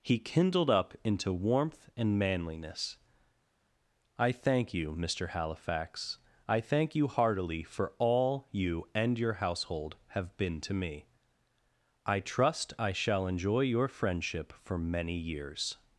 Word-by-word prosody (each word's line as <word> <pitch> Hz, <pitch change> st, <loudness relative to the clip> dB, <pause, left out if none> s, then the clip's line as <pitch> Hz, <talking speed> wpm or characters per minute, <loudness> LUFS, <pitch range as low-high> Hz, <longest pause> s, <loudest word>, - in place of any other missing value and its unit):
He 125 Hz, -, +3 dB
kindled 175 Hz, +5 st, +3 dB
up 95 Hz, 0 st, +4 dB
into 100 Hz, -3 st, +1 dB
warmth 125 Hz, -, +1 dB
and 110 Hz, -3 st, +2 dB
manliness. 85 Hz, -5 st, -2 dB, 1.2 s
"I 120 Hz, +1 st, +4 dB
thank 125 Hz, -2 st, +1 dB
you, 80 Hz, -4 st, -2 dB
Mister 85 Hz, +2 st, -2 dB
Halifax 80 Hz, -1 st, -4 dB, 0.3 s
I 110 Hz, +1 st, +4 dB
thank 150 Hz, +6 st, +1 dB
you 150 Hz, -2 st, +4 dB
heartily 95 Hz, -10 st, +1 dB
for -, -, -4 dB
all 130 Hz, +3 st, +3 dB
you 90 Hz, -4 st, -2 dB
and 115 Hz, +2 st, +2 dB
your 115 Hz, -1 st, +2 dB
household 85 Hz, -4 st, -3 dB, 0.2 s
have 95 Hz, 0 st, -5 dB
been 85 Hz, -6 st, -2 dB
to 100 Hz, -, -4 dB
me. 85 Hz, -6 st, -4 dB, 1.0 s
I -, -, +3 dB
trust -, -, +2 dB
I 100 Hz, -4 st, +1 dB
shall 95 Hz, -1 st, +1 dB
enjoy 100 Hz, +7 st, +1 dB
your 130 Hz, 0 st, +3 dB
friendship 90 Hz, -9 st, -2 dB
for 90 Hz, -, -6 dB
many 85 Hz, 0 st, -2 dB
years. 75 Hz, -4 st, -4 dB
95 Hz, 135 wpm, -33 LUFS, 85-120 Hz, 1.2 s, up